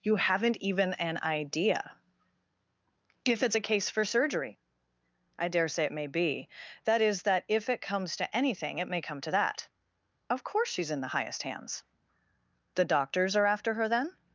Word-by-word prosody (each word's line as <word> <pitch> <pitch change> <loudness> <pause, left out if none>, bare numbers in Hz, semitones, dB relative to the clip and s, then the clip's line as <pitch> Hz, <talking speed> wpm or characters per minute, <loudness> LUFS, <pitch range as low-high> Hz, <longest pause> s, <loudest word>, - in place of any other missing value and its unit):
"You 215 +1 +4
haven't 200 +4 +3
even 195 -1 +1
an 165 -1 -2
idea 155 +4 0 1.3
if 240 -2 +2
it's 235 -3 +3
a 225 - +5
case 210 -2 +1
for 215 0 +1
surgery?" 240 +8 0 0.8
"I 170 +1 -1
dare 170 -2 +2
say 160 +1 -1
it 150 - 0
may 150 -1 -5
be; 160 0 -1 0.4
that 225 +1 +4
is 210 -4 +3
that 190 -3 +3
if 220 +3 +1
it 250 - 0
comes 195 -4 -3
to - - -3
anything 220 - 0
it 180 - -1
may 175 -1 -2
come 150 -3 -7
to - - -6
that. 430 +1 +1 0.6
Of - - -1
course 450 +3 0
she's 170 -3 -3
in 145 -3 -2
the 130 - -4
highest - - -2
hands." - - -7 0.9
"The 185 - +4
doctors 185 +6 +2
are 205 - +6
after 210 +2 +2
her 225 0 +1
then?" 245 +10 0
195 Hz, 180 wpm, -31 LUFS, 170-225 Hz, 1.3 s, are